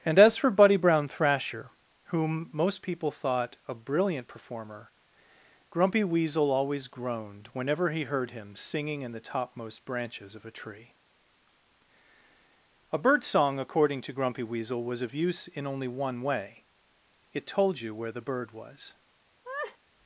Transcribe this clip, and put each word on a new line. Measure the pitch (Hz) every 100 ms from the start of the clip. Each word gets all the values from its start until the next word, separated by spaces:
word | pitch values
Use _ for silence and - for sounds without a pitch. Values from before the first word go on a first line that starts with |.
And | 170 160
as | 214
for | - 262
Buddy | 196 202 196
Brown | 175 156 147
Thrasher, | - 151 143 - 117 123 _ _ _
whom | - 165 160 160 160
most | 151 180 -
people | - 170 156
thought | - 139 127 120 - -
a |
brilliant | 117 113 147 196 147 120
performer, | - - 117 107 107 110 _ _ _ _ _ _ _ _
Grumpy | 165 185 220
Weasel | 196 170 160 156 147
always | 131 139 143 135
groaned | 120 123 113 107 101 104
whenever | 131 127 151 175
he | 160
heard | 127 139 123
him | 120 101
singing | 101 - 156 147 147
in | 127
the | 113
topmost | - 131 123 - 113 -
branches | - 123 117 - 98
of | 107
a | 113
tree. | - 113 104 120 _ _ _ _ _ _ _ _ _ _ _ _ _ _ _ _ _ _ _ _
A | 156
bird | 208 285
song | - 180 143 139
according | 131 165 147 135
to | 117
Grumpy | 131 127 127
Weasel | 113 117 110 120
was | 120 120
of | 120
use | 139 175 170 -
in | - 143
only | 135 131
one | 123 135 120
way: | 131 127 101 - _ _ _ _ _ _ _
it | 143
told | - - 196 147
you | 113
where | 107 113
the | 117
bird | 117 127 113
was. | 110 110 135 - - _ _ _ _ 494 554 523 - _ _